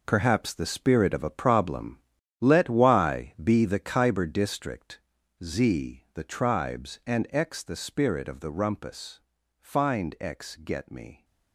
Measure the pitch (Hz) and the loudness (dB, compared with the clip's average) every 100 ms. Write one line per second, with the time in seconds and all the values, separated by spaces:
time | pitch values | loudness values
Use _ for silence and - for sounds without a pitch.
0 | - 107 120 107 - - 82 - 131 123 | 2 2 4 2 0 -6 -6 0 4 4
1 | 92 73 76 - 131 113 87 65 57 62 | 4 0 -6 0 4 4 2 -6 -10 -16
2 | _ _ _ _ 123 160 175 117 127 113 | _ _ _ _ 4 4 4 4 6 6
3 | 80 64 64 - 80 117 107 98 - 131 | 2 -2 -8 -4 2 4 4 0 -2 0
4 | 123 98 85 98 101 - - 58 _ - | 2 0 -2 -2 -2 -4 -10 -12 _ -20
5 | _ _ _ _ 85 85 123 82 64 64 | _ _ _ _ -8 0 2 2 -4 -12
6 | _ - - - 123 104 65 62 65 - | _ -14 -12 -4 -2 0 -4 -8 -12 -14
7 | - 117 - 139 165 - - 85 - - | -4 -4 -2 -4 -4 -8 -12 -10 -8 -2
8 | 139 76 69 67 78 78 107 101 65 - | -2 -2 -6 -10 -10 -4 -2 -2 -10 -14
9 | - - _ _ _ _ _ 143 143 117 | -18 -20 _ _ _ _ _ -2 0 0
10 | 82 - 90 - - - 78 71 - 64 | -4 -6 -10 -10 -16 -16 -8 -8 -8 -16
11 | 57 - _ _ _ | -16 -20 _ _ _